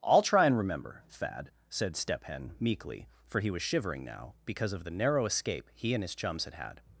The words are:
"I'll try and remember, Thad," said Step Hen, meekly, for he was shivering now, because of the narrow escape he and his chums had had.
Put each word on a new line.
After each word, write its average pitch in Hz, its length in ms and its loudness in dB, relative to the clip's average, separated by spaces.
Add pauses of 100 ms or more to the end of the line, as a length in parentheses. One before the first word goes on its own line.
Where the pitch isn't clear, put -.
"I'll 151 180 10
try 196 240 6
and 135 120 6
remember, 87 520 -2
Thad," - 420 -8 (180)
said 92 260 -2
Step - 280 -4
Hen, 69 360 -8
meekly, 101 480 -2 (200)
for - 120 0
he 104 120 0
was 87 100 -2
shivering 90 420 -2
now, 58 300 -12 (120)
because 104 280 -4
of 85 100 -8
the 82 80 -8
narrow 123 340 2
escape - 480 -4
he 117 200 -2
and 110 100 0
his 90 120 -6
chums 82 300 -4
had 80 100 -14
had. 62 260 -12 (200)